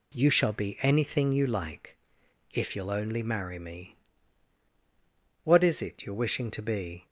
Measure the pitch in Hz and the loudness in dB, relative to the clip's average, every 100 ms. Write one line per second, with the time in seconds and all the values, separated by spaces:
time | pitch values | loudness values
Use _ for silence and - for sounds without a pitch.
0 | _ 127 143 - 113 107 101 - 139 147 | _ 2 2 4 0 0 -4 0 2 2
1 | 147 - 139 135 135 107 80 78 - _ | 2 0 2 2 2 0 -4 -10 -18 _
2 | _ _ _ _ _ - 98 101 95 104 | _ _ _ _ _ -6 -4 -6 -4 -2
3 | 110 113 113 110 92 90 85 87 90 _ | -2 -4 -4 -4 -4 -8 -10 -12 -16 _
4 | _ _ _ _ _ _ _ _ _ _ | _ _ _ _ _ _ _ _ _ _
5 | _ _ _ _ - 170 175 - 92 - | _ _ _ _ 6 6 6 2 -6 -8
6 | - 101 117 - 117 - 107 104 87 87 | -8 -2 -2 -2 -4 -4 -2 -4 -4 -10
7 | _ | _